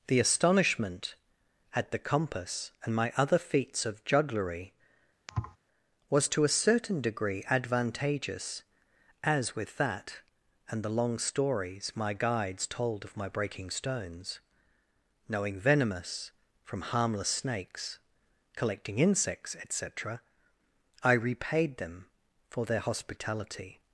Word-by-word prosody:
The 130 Hz, -2 st, +5 dB
astonishment 120 Hz, -, +5 dB, 0.6 s
at -, -, -1 dB
the -, -, -1 dB
compass, 145 Hz, -, -2 dB
and 115 Hz, -, -2 dB
my 115 Hz, +1 st, +1 dB
other 140 Hz, +6 st, +5 dB
feats 150 Hz, -9 st, 0 dB
of 110 Hz, -1 st, -6 dB
jugglery, 105 Hz, -, +1 dB, 1.4 s
was 140 Hz, 0 st, +5 dB
to 150 Hz, -, +3 dB
a 145 Hz, -, +6 dB
certain 215 Hz, -6 st, +4 dB
degree 105 Hz, -4 st, -2 dB
advantageous, 125 Hz, +2 st, 0 dB, 0.6 s
as 145 Hz, -8 st, +2 dB
with -, -, -7 dB
that, -, -, -2 dB, 0.5 s
and 110 Hz, -2 st, -4 dB
the 105 Hz, -, -3 dB
long 120 Hz, 0 st, +1 dB
stories 100 Hz, -9 st, -1 dB
my 105 Hz, -2 st, -1 dB
guides 105 Hz, -4 st, 0 dB
told 115 Hz, -4 st, -3 dB
of -, -, -16 dB
my 100 Hz, -2 st, -5 dB
breaking 95 Hz, -3 st, -5 dB
stones, 95 Hz, -7 st, -5 dB, 0.9 s
knowing 100 Hz, -3 st, -2 dB
venomous 110 Hz, -11 st, +2 dB, 0.3 s
from -, -, -7 dB
harmless 115 Hz, -5 st, 0 dB
snakes, -, -, -2 dB, 0.6 s
collecting 105 Hz, +3 st, -3 dB
insects, 185 Hz, +4 st, +3 dB
et -, -, -12 dB
cetera, -, -, -4 dB, 0.8 s
I 125 Hz, -, +7 dB
repaid 125 Hz, +5 st, +1 dB
them 90 Hz, +1 st, -9 dB, 0.4 s
for -, -, -3 dB
their -, -, 0 dB
hospitality. 105 Hz, -3 st, -6 dB
115 Hz, 115 wpm, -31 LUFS, 100-140 Hz, 1.4 s, I